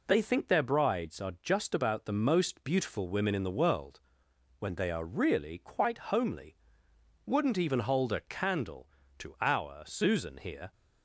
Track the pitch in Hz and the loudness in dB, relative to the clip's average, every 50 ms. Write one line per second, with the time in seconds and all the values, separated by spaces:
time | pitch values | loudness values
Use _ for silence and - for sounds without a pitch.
0 | _ - 185 226 202 - 247 269 - - 190 160 139 113 139 151 147 113 98 90 | _ 4 4 4 4 2 0 0 2 2 2 2 4 4 2 4 4 4 2 0
1 | 85 78 - - 101 95 95 - _ - 185 208 - - - 165 135 113 107 110 | -2 -6 -6 -6 -6 -6 -6 -6 _ 0 0 0 2 -2 0 2 2 0 0 -2
2 | _ - 104 104 110 131 160 180 180 - - - _ 127 165 190 - - - 107 | _ -2 0 2 4 4 4 4 2 0 -4 -8 _ 0 0 0 0 0 -4 -4
3 | 95 87 92 101 104 104 101 98 95 92 92 110 165 175 123 78 69 69 - - | -4 0 0 2 2 2 2 2 0 -2 0 2 2 2 2 0 -4 -12 -18 -20
4 | _ _ _ _ _ _ _ _ _ _ _ _ 107 101 90 - 92 87 85 82 | _ _ _ _ _ _ _ _ _ _ _ _ -6 -6 -2 -2 -2 -2 -2 -4
5 | 82 82 101 180 262 320 - 92 73 76 85 - _ - - - 202 233 233 - | -4 -4 -2 0 2 2 2 0 -2 -6 -12 -12 _ -12 -4 -2 -2 -2 -2 -6
6 | - - 196 233 254 190 98 69 67 78 - _ _ - _ _ _ _ _ _ | -4 -2 0 0 2 0 -2 -6 -10 -16 -20 _ _ -20 _ _ _ _ _ _
7 | _ _ _ _ _ - 233 294 294 269 220 185 180 147 135 123 104 123 135 131 | _ _ _ _ _ 0 0 2 2 2 2 2 2 2 2 0 2 2 0 0
8 | 131 117 107 82 _ _ - - - 196 185 165 113 - 73 65 64 _ _ _ | 2 0 -2 -4 _ _ -6 -4 -2 -2 0 -2 -4 -4 -8 -14 -16 _ _ _
9 | _ _ _ _ - 73 - _ 98 135 143 117 80 71 71 76 78 - - - | _ _ _ _ -16 -16 -6 _ 0 0 0 0 -2 -6 -12 -14 -14 -14 -4 0
10 | - 185 220 170 98 78 67 67 - 92 76 69 80 - _ _ _ _ _ _ | 2 2 2 0 -2 -6 -12 -10 -10 -10 -10 -8 -12 -14 _ _ _ _ _ _